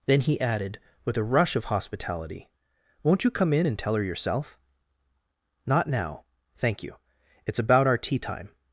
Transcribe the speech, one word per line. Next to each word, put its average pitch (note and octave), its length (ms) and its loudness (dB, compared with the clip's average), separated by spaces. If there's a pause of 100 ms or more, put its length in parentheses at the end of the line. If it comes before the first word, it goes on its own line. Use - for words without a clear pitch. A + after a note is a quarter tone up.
Then C#3 160 4
he D3 200 0
added, G#2+ 380 -4 (260)
with A#2+ 120 -2
a A2 60 0
rush B2+ 320 2
of A#2 100 -2
hospitality, F2 840 -6 (540)
"Won't F3 200 4
you B3+ 60 2
come F3 240 2
in E3 140 2
and A#2 120 0
tell G#2+ 180 -2
her G#2+ 80 0
yourself?" F#2 540 -4 (1080)
"Not D3 220 2
now, F#2+ 340 -4 (320)
thank A2+ 300 -2
you. - 100 -12 (500)
It's - 140 -2
about B2+ 280 4
our B2 100 4
tea C3 220 -2
time." G2 320 -10 (220)